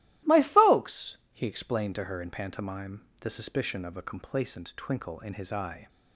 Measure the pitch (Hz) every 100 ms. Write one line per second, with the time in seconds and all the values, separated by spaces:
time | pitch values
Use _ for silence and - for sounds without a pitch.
0 | _ _ 302 320 269 415 440 151 - -
1 | - - _ - 113 - - 113 104 95
2 | 92 92 87 - 98 - 101 95 98 101
3 | - - 113 - - 139 - 98 90 90
4 | - 98 - 135 123 87 85 - - 135
5 | - 82 107 98 95 104 90 80 - _
6 | _